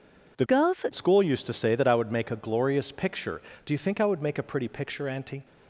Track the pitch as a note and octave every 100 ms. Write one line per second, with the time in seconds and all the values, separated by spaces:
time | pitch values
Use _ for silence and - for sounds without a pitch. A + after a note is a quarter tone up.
0 | _ - - - - C4 E4 F#4 A#4+ -
1 | - G3+ F#3 B2 - - A2+ A#2 B2+ A#2
2 | A2 A#2 A2+ A2+ A2+ A2 C3+ C#3 - -
3 | F#3+ - - D#2+ - - - D3 F#3+ G#3
4 | G#3 F3 D3 D3 - C#3 A#2+ - C#3+ -
5 | C#3 C3+ C3+ C#3 - _